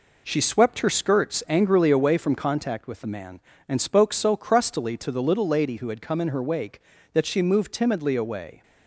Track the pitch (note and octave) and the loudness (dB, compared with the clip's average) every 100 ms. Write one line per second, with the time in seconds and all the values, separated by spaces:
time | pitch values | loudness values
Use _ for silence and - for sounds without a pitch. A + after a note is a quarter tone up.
0 | _ _ - D3+ - - A#3+ - G#3+ - | _ _ -6 -4 0 4 4 4 -2 0
1 | - G3+ D3+ - - D#3 G3+ F#3+ E3 C#3 | 2 2 2 -6 0 2 4 4 4 4
2 | C#3 E3 D#3 C3 C#3+ D3 C#3 A2+ - - | 4 2 0 -2 -2 -2 -4 -8 -10 -10
3 | A2 G#2 F#2 F#2 _ _ - C3 - G3+ | -8 -8 -10 -16 _ _ -6 -4 2 4
4 | G#3+ - G#3+ G#3 - A#3 - - A#2 A#2 | 4 2 -2 -2 2 2 2 -4 -4 -6
5 | - B2+ C3+ G3+ F#3+ D3+ D3 A2+ B2 A2 | -6 -2 0 0 0 0 0 -4 -6 -8
6 | - D#3+ E3 C3+ B2+ D#3+ G#2 - _ _ | -4 -4 -2 -4 -4 -4 -6 -12 _ _
7 | _ D#3+ - G3+ F3+ G3+ G3 - A#3+ G3 | _ -2 0 0 2 2 0 -2 -2 0
8 | D3 B2+ A2+ G#2 D#2+ - _ _ | -2 -2 -2 -6 -10 -18 _ _